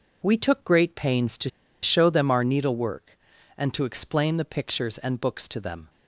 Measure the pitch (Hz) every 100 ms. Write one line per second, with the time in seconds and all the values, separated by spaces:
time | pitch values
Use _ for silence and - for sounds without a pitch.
0 | _ _ 185 226 269 277 - 170 175 -
1 | 143 127 120 - 135 _ _ _ - -
2 | 170 160 139 123 123 139 139 120 117 69
3 | _ _ _ _ _ - 139 - 131 -
4 | - 151 151 165 156 - - - 120 -
5 | 131 127 131 - - 120 92 85 78 _